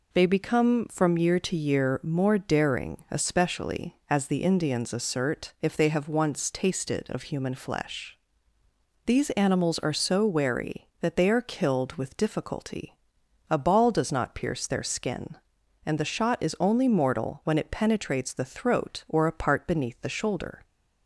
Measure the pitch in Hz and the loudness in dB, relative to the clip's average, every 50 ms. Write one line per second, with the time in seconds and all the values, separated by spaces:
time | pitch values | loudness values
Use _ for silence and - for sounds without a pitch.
0 | _ _ _ 180 180 175 196 190 - - 240 240 233 240 240 240 - - - - | _ _ _ 4 4 4 4 0 0 0 2 4 4 4 2 0 -2 -6 0 2
1 | 190 175 175 165 170 170 175 180 - - 185 160 151 143 139 139 135 131 131 - | 2 4 4 4 4 2 2 2 0 -2 -4 -2 0 2 2 2 4 2 0 0
2 | - 160 160 175 190 208 214 202 190 - 156 147 151 147 127 87 65 - - - | -2 -2 0 2 2 4 2 2 2 2 2 4 4 2 2 0 -2 -6 -10 -12
3 | - _ - 143 - - - 180 180 175 - - - - - - - 170 - _ | -10 _ -4 -4 -4 0 2 0 0 0 -2 -6 -4 -4 -4 -6 -8 -10 -14 _
4 | _ _ 147 143 139 - 151 139 - 175 190 180 170 143 127 120 120 - - - | _ _ -2 0 0 -2 -4 0 2 2 2 2 2 0 0 -2 -2 -4 -6 -6
5 | - - - 127 127 143 - - - - _ _ - 156 - - 156 156 156 156 | -6 -4 -4 -2 -2 -2 -2 -4 -10 -18 _ _ -4 -2 2 4 2 4 4 0
6 | 139 165 151 156 156 151 127 - - - - - - 190 175 - - - 117 - | -2 0 0 0 0 0 0 -2 -6 -6 -4 0 -2 0 0 -2 -4 -4 -4 -4
7 | - - - 139 - - 156 139 131 131 131 - - - 127 50 - - - - | -4 -6 -8 -8 -6 -6 -4 -4 -2 -4 -6 -6 -6 -6 -6 -6 -6 -8 -12 -14
8 | - - - _ _ _ _ _ _ _ _ _ _ _ _ _ _ _ _ _ | -14 -16 -20 _ _ _ _ _ _ _ _ _ _ _ _ _ _ _ _ _
9 | _ - 233 269 285 - - 208 196 196 190 185 175 170 160 - - 151 147 - | _ 2 2 2 2 2 2 2 4 4 4 4 4 2 0 0 -2 -2 -2 -2
10 | - - 185 190 220 220 165 156 143 127 117 62 - - - - _ _ _ _ | 0 0 2 2 2 2 2 2 2 2 0 -2 -4 -6 -10 -12 _ _ _ _
11 | - 170 - - 180 196 220 247 240 - - - 185 143 131 127 131 131 - - | -4 0 2 2 2 4 2 0 -2 -4 -4 0 0 2 2 2 -2 -4 -4 -8
12 | 131 - - - 107 110 - - - - - - - - - - - - _ _ | -8 -8 -2 -4 -4 -2 -2 -6 -6 -6 -10 -8 -8 -10 -12 -12 -12 -12 _ _
13 | _ _ _ _ _ _ _ _ _ _ 160 147 131 175 185 220 233 240 - 165 | _ _ _ _ _ _ _ _ _ _ -2 0 2 4 4 6 4 4 2 2
14 | 135 - 151 127 110 - _ - - 120 - - - - 135 - - - - - | 0 0 -2 -2 -2 -4 _ -6 -6 -6 -4 -6 -4 -4 -4 -4 -4 -6 -8 -6
15 | - 131 123 - - - 156 - _ _ _ _ _ _ _ _ _ 156 156 151 | -4 -6 -6 -6 -8 -12 -14 -18 _ _ _ _ _ _ _ _ _ -4 -2 -2
16 | 151 - - - 220 233 254 - - 156 - - 180 196 226 240 262 262 226 180 | -2 -4 -2 -2 0 0 0 0 -2 -4 -2 0 0 2 2 4 4 4 4 4
17 | 139 131 123 110 - - 143 - _ 160 156 156 - - - - 214 214 220 208 | 4 2 2 0 -2 -4 -8 -6 _ 0 0 0 0 -2 -4 0 2 2 2 0
18 | - - 143 131 123 - - - 127 - - - - 247 220 147 - - - - | 0 -2 -4 -4 -4 -6 -6 -6 -6 -6 -8 -4 0 0 0 0 -2 -4 -12 -16
19 | - - - 156 160 165 - _ - 156 143 - - - 175 160 135 117 117 _ | -10 -2 0 2 2 2 0 _ 0 0 0 0 0 -2 0 0 0 -4 -6 _
20 | - 127 - - - 214 202 165 - - - - - _ _ _ _ _ _ _ | -8 -8 -6 -2 -2 -2 -2 -2 -6 -10 -12 -16 -20 _ _ _ _ _ _ _
21 | _ | _